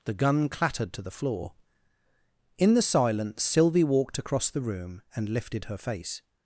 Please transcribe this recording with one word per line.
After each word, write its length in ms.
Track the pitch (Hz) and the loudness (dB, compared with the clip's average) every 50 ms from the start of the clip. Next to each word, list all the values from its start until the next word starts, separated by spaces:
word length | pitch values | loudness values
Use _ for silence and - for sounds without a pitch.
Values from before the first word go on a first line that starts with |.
| _ | _
The 100 | - 107 | -6 -2
gun 340 | 92 135 139 143 151 151 143 | 0 2 2 4 2 0 0
clattered 440 | - - 170 151 - - 113 95 - | 0 -2 -2 -2 0 -4 -6 -6 -6
to 80 | - | -10
the 160 | 92 92 - | -10 -10 -8
floor. 360 | - 143 135 113 90 - - - _ _ _ _ _ _ _ _ _ _ _ _ _ _ _ _ _ _ _ _ | -6 -4 -4 -4 -4 -6 -10 -12 _ _ _ _ _ _ _ _ _ _ _ _ _ _ _ _ _ _ _ _
In 160 | - 180 208 226 | 2 4 6 6
the 80 | 240 | 4
silence 640 | - - - 151 123 117 110 107 107 104 107 - - | 4 4 2 4 4 4 2 0 -4 -6 -4 -6 -4
Sylvie 400 | - - 160 160 170 160 175 165 | 0 4 4 4 6 6 4 4
walked 340 | 143 135 135 135 - - | 4 4 2 2 0 -6
across 320 | - - - 139 135 - - | -8 -4 -2 -2 -2 -2 -2
the 120 | - 147 | -4 -4
room 420 | 127 117 101 90 90 90 90 98 _ _ - | -4 -4 -4 -4 -8 -10 -12 -14 _ _ -6
and 140 | 120 110 104 | -4 -4 -2
lifted 360 | 113 120 - - - 110 - | -2 -4 -4 -4 -8 -8 -6
her 120 | - 104 | -6 -10
face. 440 | 95 - 127 113 87 82 - - - _ _ _ _ _ | -8 -6 -6 -6 -6 -8 -12 -12 -12 _ _ _ _ _